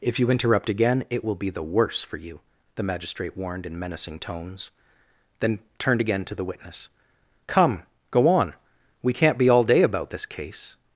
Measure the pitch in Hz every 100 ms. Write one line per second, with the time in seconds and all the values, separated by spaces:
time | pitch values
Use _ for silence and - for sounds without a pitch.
0 | 123 120 120 127 117 104 - 101 117 127
1 | - 120 110 92 98 87 80 98 113 -
2 | - 78 82 78 _ _ _ - 98 87
3 | 87 - 87 - 92 90 90 85 90 82
4 | - 78 - 85 85 92 - _ _ _
5 | _ _ _ _ 110 107 _ _ - 117
6 | 107 98 92 101 92 - 92 - - _
7 | _ _ _ _ - - 165 95 - _
8 | _ - 143 180 90 - _ _ _ _
9 | 127 120 156 123 127 123 117 135 160 95
10 | 76 90 - - 78 - - - _